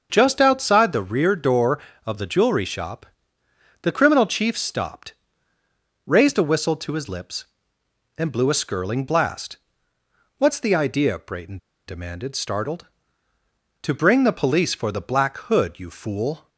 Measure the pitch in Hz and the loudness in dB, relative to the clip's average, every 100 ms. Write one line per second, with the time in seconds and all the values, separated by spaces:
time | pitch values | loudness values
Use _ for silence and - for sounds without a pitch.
0 | _ - 262 262 269 262 - 208 226 123 | _ 4 4 4 4 4 2 4 4 0
1 | 92 120 170 196 139 123 120 143 - _ | -2 -2 0 0 2 2 2 0 -6 _
2 | - 104 95 175 240 147 95 - 85 110 | -10 -6 -2 2 2 2 -4 -6 -8 -10
3 | - _ _ _ _ _ _ _ 170 - | -18 _ _ _ _ _ _ _ -6 4
4 | 294 294 202 - 220 - - - 85 - | 4 6 2 0 -4 -4 -8 -6 -8 -10
5 | - _ _ _ _ _ _ _ _ _ | -20 _ _ _ _ _ _ _ _ _
6 | - 170 214 180 151 151 - 156 - 156 | 0 4 4 2 0 0 0 -4 -4 -6
7 | 123 90 - - - _ _ _ _ _ | -6 -10 -10 -14 -16 _ _ _ _ _
8 | _ - 160 113 131 147 - 95 92 123 | _ -6 -4 0 0 0 -2 -6 -4 -4
9 | 135 165 127 - - - _ _ _ _ | 0 0 0 -4 -16 -18 _ _ _ _
10 | _ _ _ _ 285 294 220 175 139 143 | _ _ _ _ 0 2 0 2 2 2
11 | 139 87 - 90 85 95 _ _ - 85 | 0 0 -8 -10 -10 -14 _ _ -14 -10
12 | 87 87 127 - - 104 113 170 - _ | -10 -8 -10 -8 -4 -4 -4 -8 -12 _
13 | _ _ _ _ _ _ _ _ - 135 | _ _ _ _ _ _ _ _ -6 2
14 | 165 262 254 - 135 156 160 - 110 101 | 4 4 2 2 0 2 0 -2 -4 -4
15 | - 131 135 - - 220 90 - 87 - | -2 0 0 -6 0 0 0 -6 -16 -10
16 | 113 101 120 156 _ | -8 -4 -4 -6 _